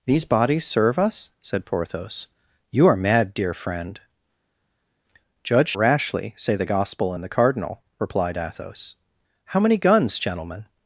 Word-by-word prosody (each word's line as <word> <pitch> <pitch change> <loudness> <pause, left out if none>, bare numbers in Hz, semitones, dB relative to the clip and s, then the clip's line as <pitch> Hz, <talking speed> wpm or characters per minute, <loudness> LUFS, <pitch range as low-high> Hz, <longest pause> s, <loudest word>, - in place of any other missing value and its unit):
"These 150 +5 +2
bodies 145 +8 +2
serve 115 +1 +2
us?" 210 +3 +1
said - - -3
Porthos. - - -3 0.4
"You - - +6
are - - +5
mad, 100 +1 +2
dear 95 -5 -3
friend." 90 +2 -8 1.4
"Judge - - +2
rashly, - - +1
say 105 - +1
the 95 -2 -3
gospel 100 -2 -1
and 90 -1 -8
the 90 - -10
cardinal," 120 +4 0 0.2
replied 90 0 -3
Athos. 85 -2 -4 0.5
"How 190 - 0
many 225 +1 +4
guns, 210 +3 +4
gentlemen?" 90 +5 -7
105 Hz, 140 wpm, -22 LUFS, 90-145 Hz, 1.4 s, You